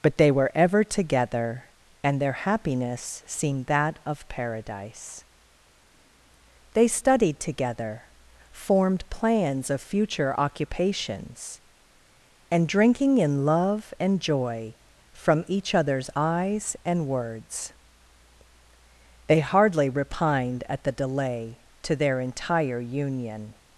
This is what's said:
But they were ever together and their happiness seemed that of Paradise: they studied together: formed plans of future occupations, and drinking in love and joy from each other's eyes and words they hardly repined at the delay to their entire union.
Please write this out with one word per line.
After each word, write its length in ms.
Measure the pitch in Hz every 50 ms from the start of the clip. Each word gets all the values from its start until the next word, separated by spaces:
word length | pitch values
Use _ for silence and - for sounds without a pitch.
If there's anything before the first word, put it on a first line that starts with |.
But 160 | - 151 -
they 140 | - 156 147
were 200 | 135 135 135 - -
ever 280 | 156 170 185 190 208 214
together 800 | - - - 185 151 143 127 123 - - 117 117 117 113 127 - - _ _ _ _ - _ -
and 160 | 143 139 135
their 140 | 143 139 127
happiness 880 | - - 190 208 220 - 165 131 127 123 123 123 120 - - - - -
seemed 400 | - - - - 147 139 135 127
that 320 | - 151 147 147 156 156 - -
of 200 | 147 147 - -
Paradise: 960 | - - - 123 120 113 110 113 - 110 101 98 107 - - - - - - - _ _ _ _ _ _ _ _ _ _ _ _ _ _ _ _ _ _ _ _ _ _ _ _ _ _ - - - -
they 140 | 214 233
studied 520 | 233 - - - 262 262 247 226 165 143 -
together: 680 | - 175 131 - 131 123 117 - 113 110 107 113 - - - - - - - - - -
formed 560 | - - - - 202 190 190 185 190 180 - -
plans 580 | - - - 226 226 220 185 143 139 135 131 -
of 100 | 139 131
future 540 | - - - 202 214 - - - 147 135 135 -
occupations, 1200 | 143 143 - - 151 - - - 175 202 196 - - - 104 95 - - 123 - - - - - _ _ _ _ _ _ _ _ _ _ _ _ _ _ _ _ _ _
and 180 | 170 170 170
drinking 520 | 151 - 196 214 240 240 - 277 277 269 247
in 260 | 170 147 143 139 139
love 480 | 151 156 170 180 196 208 214 - - - -
and 200 | 185 190 196 175
joy 540 | - - 151 135 127 120 117 113 113 110 110 _ - _ _ _ _ _ -
from 320 | - - - 156 156 -
each 280 | - 185 196 - - -
other's 340 | 180 151 143 135 131 127 - -
eyes 640 | 147 151 160 170 175 185 196 208 214 - - - - _
and 240 | 175 175 175 156 135
words 640 | 135 127 120 113 113 110 113 _ - - - - - - _ - _ _ _ _ _ _ _ _ _ _ - _ - _ - - - _ - - - - - - - - -
they 140 | - 156 160
hardly 480 | 147 - - 190 208 220 170 156 143 135
repined 720 | 127 143 139 - - - 170 156 147 135 127 123 127 123 - -
at 160 | 135 - -
the 80 | 143
delay 680 | 131 - 139 131 131 139 135 127 123 117 113 113 120 - - - - -
to 120 | - - 160
their 240 | 135 151 143 131 127
entire 600 | 127 127 - - - - 170 165 151 131 123 120
union. 720 | 120 117 127 139 143 139 135 127 120 113 107 110 107 110 110 _ _ _ _